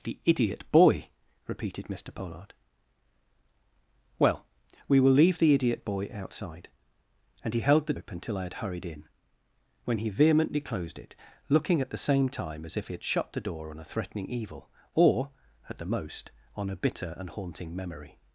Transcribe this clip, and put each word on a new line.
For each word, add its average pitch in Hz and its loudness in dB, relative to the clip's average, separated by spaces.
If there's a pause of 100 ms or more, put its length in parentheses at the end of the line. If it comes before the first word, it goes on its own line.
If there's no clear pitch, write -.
"The - -6
idiot 143 2
boy!" 147 6 (360)
repeated - -6
Mister - -10
Pollard. 87 -12 (1600)
"Well, 110 2 (400)
we 139 6
will 131 6
leave 160 6
the 156 4
idiot 127 0
boy 98 -4
outside." 92 -10 (720)
And 135 -2
he 117 0
held 147 4
the 147 -2
open - -8
till 104 -4
I 92 -2
had 90 -6
hurried 92 -6
in, 78 -10 (760)
when 120 0
he 110 -2
vehemently 151 4
closed 92 -6
it, - -16 (340)
looking 151 2
at 131 -2
the 110 -6
same 139 2
time 78 -6
as 82 -10
if - -4
he 92 -6
had 87 -8
shut - -4
the 123 -6
door 80 -6
on 78 -10
a 80 -12
threatening - -4
evil, 104 -6 (240)
or, 139 4 (380)
at - -8
the - -8
most, 87 -6 (240)
on 101 -4
a 98 -6
bitter 90 -4
and 92 -8
haunting 90 -8
memory. 85 -10 (180)